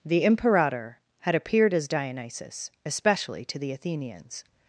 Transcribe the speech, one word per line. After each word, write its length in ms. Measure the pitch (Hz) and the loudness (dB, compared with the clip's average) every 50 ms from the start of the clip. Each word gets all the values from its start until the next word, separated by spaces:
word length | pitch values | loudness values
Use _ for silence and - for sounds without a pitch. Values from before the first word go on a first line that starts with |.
| _ | _
The 200 | 156 165 170 151 | 2 2 4 6
Imperator 760 | 214 226 220 - 240 208 180 156 143 131 120 113 113 120 _ _ _ _ _ | 4 4 4 4 4 6 6 4 2 0 -6 -10 -12 -16 _ _ _ _ _
had 160 | - 180 165 | -2 0 0
appeared 380 | 156 - - - 220 220 214 180 | 0 0 2 4 4 4 4 4
as 140 | 165 147 | 0 0
Dionysus, 800 | 139 160 151 139 131 127 131 117 117 - - - - - - - - _ _ _ | 0 -4 -4 -4 -4 -8 -10 -10 -10 -12 -14 -14 -14 -14 -14 -16 -16 _ _ _
especially 580 | 151 - - _ 214 202 - - - 107 78 123 | -8 -8 0 _ 2 2 2 -2 -8 -8 -10 -10
to 120 | - - | -10 -8
the 140 | 147 143 139 | -6 -6 -6
Athenians. 720 | 135 135 - 175 165 151 135 120 101 85 - - - - - _ _ _ _ | -6 -6 -6 -6 -4 -4 -6 -8 -10 -14 -18 -16 -18 -18 -18 _ _ _ _